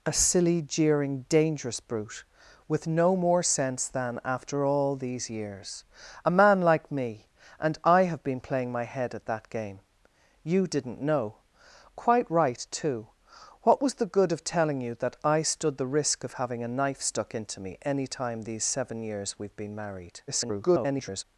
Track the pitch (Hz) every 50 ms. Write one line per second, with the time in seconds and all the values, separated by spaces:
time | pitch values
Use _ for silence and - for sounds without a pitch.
0 | _ 165 - - - - - 185 175 170 175 170 156 139 - - 156 151 151 143
1 | 143 139 139 131 127 _ 160 156 156 160 156 139 - 120 107 - _ - 120 110
2 | 104 110 - - - _ _ _ - - - _ _ - 156 151 - 165 160 165
3 | 170 180 190 185 170 175 175 180 170 - - - 135 131 127 127 - - - 135
4 | 127 120 120 - - 131 127 123 - - 143 143 143 139 143 143 139 139 139 135
5 | 135 123 127 123 - - 113 110 107 101 101 95 104 - - - - _ _ -
6 | - - - - _ 160 175 190 202 208 202 190 175 170 160 156 - _ 147 139
7 | 127 117 107 107 _ _ _ _ - - - _ - 156 151 - - 165 175 185
8 | 190 175 165 - _ 139 131 127 - - 143 131 123 123 123 120 120 117 - 139
9 | 123 117 - 104 _ - 113 107 - _ - 113 107 101 98 98 _ _ _ _
10 | _ _ _ _ _ _ _ _ _ 151 175 196 190 165 - 143 123 123 104 -
11 | 127 151 156 143 113 107 - _ _ _ _ _ - - - - - - _ -
12 | - - 233 247 240 - 165 170 160 131 120 - - _ - - - 156 127 113
13 | 107 - _ _ _ _ - - - - - _ _ 226 - - 277 269 - -
14 | 233 180 - 196 190 165 170 147 _ - - 175 160 151 143 131 123 120 117 _
15 | - 123 - _ - 151 151 160 156 - - _ - 156 139 - 135 127 135 151
16 | 143 - - _ - 123 - - 127 120 123 117 120 117 120 131 139 139 135 -
17 | - - _ 120 104 _ - 117 107 - - 104 98 92 87 - - 147 139 139
18 | 135 123 - - 131 120 117 113 107 113 113 110 - - - 139 123 - 117 113
19 | 113 110 107 101 101 - - - 104 98 _ - 104 104 104 107 107 101 98 92
20 | 87 85 _ - _ - 127 - - 120 104 101 - 180 175 139 113 139 139 135
21 | - - 98 - - _ _